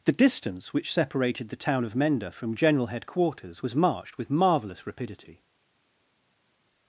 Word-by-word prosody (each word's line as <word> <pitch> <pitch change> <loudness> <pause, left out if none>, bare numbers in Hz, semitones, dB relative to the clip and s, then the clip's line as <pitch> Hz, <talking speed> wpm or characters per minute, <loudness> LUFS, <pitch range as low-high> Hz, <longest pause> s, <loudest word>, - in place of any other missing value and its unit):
The 250 - +5
distance 95 - +1
which - - -1
separated 125 -3 0
the - - -9
town 135 -4 0
of 115 - -6
Menda 140 -3 +1
from 115 -2 -6
general 145 -2 +4
headquarters, 120 - -3
was 130 0 -5
marched 165 -1 +1
with 120 0 -7
marvellous 150 - +2
rapidity. - - -11
130 Hz, 140 wpm, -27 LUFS, 115-155 Hz, -, The